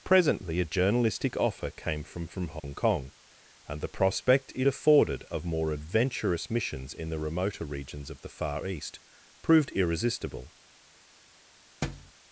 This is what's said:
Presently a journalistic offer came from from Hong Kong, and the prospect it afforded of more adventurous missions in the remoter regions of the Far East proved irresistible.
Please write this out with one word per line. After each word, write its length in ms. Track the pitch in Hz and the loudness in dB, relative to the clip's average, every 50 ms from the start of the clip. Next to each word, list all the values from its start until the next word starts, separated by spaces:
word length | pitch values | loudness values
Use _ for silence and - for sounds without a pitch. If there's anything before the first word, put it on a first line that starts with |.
| - | 4
Presently 560 | - 185 185 175 156 110 - 90 87 80 87 | 6 4 6 6 4 0 0 -2 -2 0 0
a 60 | 90 | 0
journalistic 720 | - - 92 92 98 113 123 120 113 - - - 127 - | 0 2 2 4 4 4 4 2 2 0 0 -2 -2 0
offer 320 | - 104 113 - - - 71 | 2 0 0 0 -2 -6 -6
came 340 | - - - 90 78 76 73 | -6 -4 -4 -2 -2 -2 -4
from 220 | - - 87 85 | -6 -6 -6 -6
from 240 | 82 - 92 90 78 | -6 -4 -4 -6 -4
Hong 240 | 80 82 - 71 69 | -6 -8 -8 -8 -6
Kong, 380 | - - 113 98 78 67 69 - - - - - - - - - - - | 0 2 2 2 2 -2 -8 -14 -20 -20 -20 -20 -20 -20 -20 -20 -20 -10
and 140 | - 73 76 | -8 -6 -6
the 140 | 76 - - | -6 -6 0
prospect 560 | - 95 98 - - - - 127 139 - - - | 2 2 2 2 2 2 4 4 4 2 -6 -6
it 120 | - 127 | 0 0
afforded 600 | 139 - - - 156 151 147 113 82 69 65 - | 0 0 2 4 6 8 8 6 4 0 -6 -6
of 200 | - 82 80 80 | -6 -6 -4 -2
more 280 | 87 82 80 80 80 | -2 0 0 0 0
adventurous 800 | 76 73 73 80 95 110 123 135 - - - 101 87 85 - - | -2 -4 -6 0 2 2 2 2 -2 -2 0 0 0 0 -2 -2
missions 420 | 110 117 - - - 67 67 69 - | -2 -2 -2 -4 -8 -8 -8 -10 -8
in 160 | - 80 80 | -6 -4 -4
the 100 | 80 78 | -4 -2
remoter 460 | 78 78 80 90 92 104 - - 82 | -2 -2 0 0 0 -2 -2 -4 -6
regions 460 | 73 71 71 69 - - 73 71 76 | -6 -6 -6 -6 -8 -10 -10 -8 -10
of 100 | 73 - | -12 -10
the 80 | - 73 | -12 -14
Far 380 | - - 82 76 73 73 - | -6 -4 -4 -4 -2 -4 -4
East 320 | 95 95 76 - - - - - - - - - - - - | -4 -6 -6 -8 -10 -14 -16 -20 -20 -20 -20 -20 -20 -20 -8
proved 300 | - - 160 160 143 - | 2 4 6 6 4 2
irresistible. 840 | - 95 92 82 85 82 104 120 - - - 73 - 60 64 67 - - - - - - - - - - - - - - - - - - - - - - - - - - - - - - - - - - - - | 0 0 2 2 2 0 0 -2 -2 -2 -6 -8 -8 -10 -12 -14 -20 -20 -20 -20 -20 -20 -20 -20 -20 -20 -20 -20 -20 -20 -20 -20 -20 -20 -20 -20 -20 -20 -20 -20 -8 -6 -6 -6 -6 -12 -18 -20 -20 -20 -20 -20